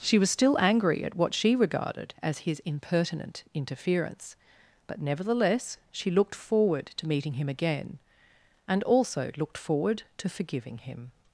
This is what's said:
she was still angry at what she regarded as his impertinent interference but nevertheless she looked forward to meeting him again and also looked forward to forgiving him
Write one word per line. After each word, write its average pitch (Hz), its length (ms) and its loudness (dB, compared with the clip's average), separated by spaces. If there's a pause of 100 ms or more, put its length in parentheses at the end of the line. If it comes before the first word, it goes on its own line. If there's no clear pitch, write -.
she - 140 4
was 196 140 6
still 269 280 4
angry 196 440 2
at - 100 -6
what 170 220 0
she 226 200 4
regarded - 680 -2
as 156 160 -2
his 156 220 -4
impertinent 170 840 -2 (100)
interference - 800 -4 (520)
but - 120 -8
nevertheless 165 800 0 (160)
she - 180 -4
looked 190 240 2
forward 202 520 2 (100)
to 156 120 -6
meeting 147 260 0
him 139 160 -2
again 147 480 -2 (680)
and 196 180 2
also 214 520 2
looked 151 220 -6
forward 175 460 0 (120)
to - 140 -4
forgiving 127 480 -6
him 123 340 -14 (220)